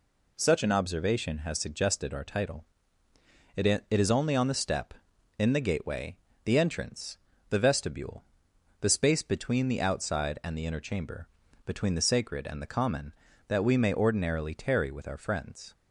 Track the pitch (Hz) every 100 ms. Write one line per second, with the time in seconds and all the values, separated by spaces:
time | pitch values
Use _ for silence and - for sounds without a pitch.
0 | _ _ _ - - 165 110 98 92 85
1 | 90 117 - 78 78 80 80 78 98 -
2 | 69 69 69 104 95 78 - _ _ _
3 | _ _ _ _ _ - 101 104 _ 104
4 | 98 120 156 135 127 135 - 73 - -
5 | _ _ _ - 107 143 113 78 - 65
6 | 76 - _ _ - 131 170 - 58 -
7 | - - _ _ _ 104 123 139 87 69
8 | 64 - _ _ _ _ _ _ 104 -
9 | 139 156 - 95 - 123 131 120 92 92
10 | - 76 73 76 85 80 80 80 - 101
11 | 73 - - _ _ - - - 101 82
12 | - 123 113 71 69 76 73 - 123 73
13 | 73 - _ _ - 104 110 127 107 85
14 | 110 110 85 80 78 80 - 123 69 71
15 | 71 71 - 95 - - - _ _